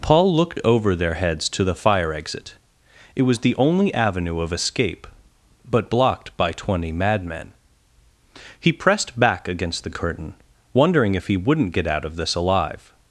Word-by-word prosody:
Paul 170 +4 +5
looked 170 +1 +1
over 110 -4 +3
their 85 -1 -1
heads 80 -2 -1
to 100 - -1
the 95 -2 -1
fire 95 -6 +2
exit. 75 0 -9 0.6
It - - 0
was 125 -3 +2
the 125 0 +2
only 175 +10 +3
avenue 90 -8 -1
of 85 0 -4
escape, 85 - -2 0.6
but - - 0
blocked - - 0
by - - +1
twenty 85 -5 -4
madmen. 90 -2 -3 1.1
He 170 - +3
pressed 190 - +1
back 120 - +3
against 90 -1 -4
the - - -8
curtain, - - -7 0.4
wondering 135 - +4
if 90 - -5
he 100 - +1
wouldn't 100 - +1
get 85 -1 -1
out 75 0 -2
of 80 0 -9
this 80 -1 -2
alive. 90 -6 -1
95 Hz, 165 wpm, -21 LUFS, 85-125 Hz, 1.1 s, Paul